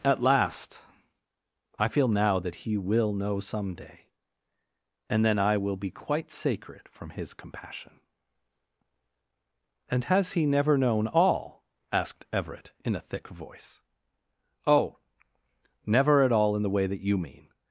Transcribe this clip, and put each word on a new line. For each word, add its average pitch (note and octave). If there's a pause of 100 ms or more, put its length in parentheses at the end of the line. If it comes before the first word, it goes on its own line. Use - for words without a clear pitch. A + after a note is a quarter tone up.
At C3+
last, B2+ (960)
I A2
feel C3+
now G#2
that F2
he G#2+
will G#2
know G2+
some G2
day, - (1000)
and A2
then A2
I G#2
will G2
be G2
quite -
sacred -
from D#2+
his E2
compassion." - (1900)
"And C3
has F#3
he D#3+
never C#3+
known A#2
all?" E3 (260)
asked -
Everett, E2 (100)
in A2
a F2
thick -
voice. - (840)
"Oh! C#3 (880)
never C#3
at B2+
all G#2+
in G#2
the G#2
way G2
that F#2+
you G2
mean. - (180)